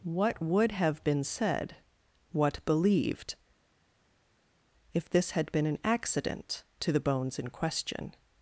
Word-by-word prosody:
"What 185 +5 0
would 195 +8 +3
have 160 -7 0
been 145 -2 +2
said, 140 - -1 0.6
what 150 -1 +1
believed, 170 +5 +2 1.6
if 170 -1 -2
this 180 0 +3
had 160 -2 -2
been 155 -1 +2
an 150 -1 -1
accident 230 +2 -1 0.2
to 170 - +1
the 150 - +4
bones 130 -2 -1
in 125 - -4
question? 160 +6 -3
160 Hz, 130 wpm, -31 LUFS, 150-180 Hz, 1.6 s, the